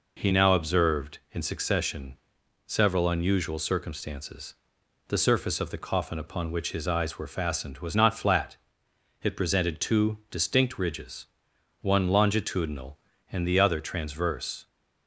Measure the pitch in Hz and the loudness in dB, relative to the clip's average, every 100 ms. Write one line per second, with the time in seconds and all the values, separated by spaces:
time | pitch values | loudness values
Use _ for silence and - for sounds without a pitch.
0 | _ - 101 95 95 92 78 90 82 76 | _ -2 2 4 6 4 2 2 2 0
1 | 71 - _ 90 - 87 - 95 - 73 | -6 -16 _ -6 -6 -6 -2 0 0 -6
2 | 67 65 _ _ _ _ _ - 104 90 | -12 -14 _ _ _ _ _ 2 2 4
3 | 87 85 87 98 80 78 - 90 82 73 | 2 2 2 0 0 -4 -2 -2 -4 -8
4 | - 71 - - - - _ _ _ _ | -8 -8 -10 -12 -14 -18 _ _ _ _
5 | _ 101 - 113 95 - 82 98 - 95 | _ 0 2 2 0 -4 -4 -6 -2 -2
6 | 85 82 78 90 82 85 - 82 85 85 | -2 -8 -6 -6 -4 -4 -4 -4 -2 0
7 | 82 - 78 - 87 85 76 71 82 98 | -2 -4 -8 -4 -2 -2 -6 -8 -2 4
8 | 110 - 104 90 - - _ _ _ _ | 4 4 2 2 0 -14 _ _ _ _
9 | _ _ 104 - 90 95 85 78 - 110 | _ _ -4 -2 0 2 0 -2 0 2
10 | 107 107 _ 85 - 131 127 - 90 78 | 2 -2 _ -6 0 2 2 -2 -4 -4
11 | 73 - - _ _ _ _ _ 98 98 | -12 -16 -18 _ _ _ _ _ 2 2
12 | 90 98 104 107 - 92 80 69 65 69 | 6 6 4 2 -2 -2 -2 -4 -8 -14
13 | _ _ _ 95 87 90 98 78 - 87 | _ _ _ -2 2 6 4 4 -4 -6
14 | 78 71 85 69 - - - _ _ _ | -6 -2 -2 -2 -8 -12 -18 _ _ _